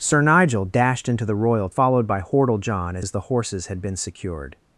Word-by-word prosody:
Sir 150 -2 +4
Nigel 155 - +5
dashed 125 +6 0
into 120 -2 -2
the 110 - -1
royal 110 -2 0
followed 125 +3 +2
by 100 -2 -2
Hordle 120 +2 +1
John 95 -5 -4
as 90 +2 -7
as 95 0 -7
the 100 +3 -7
horses 105 -8 -3
had 100 -3 -8
been 95 0 -7
secured. 85 -6 -8
105 Hz, 215 wpm, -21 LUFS, 95-125 Hz, -, Nigel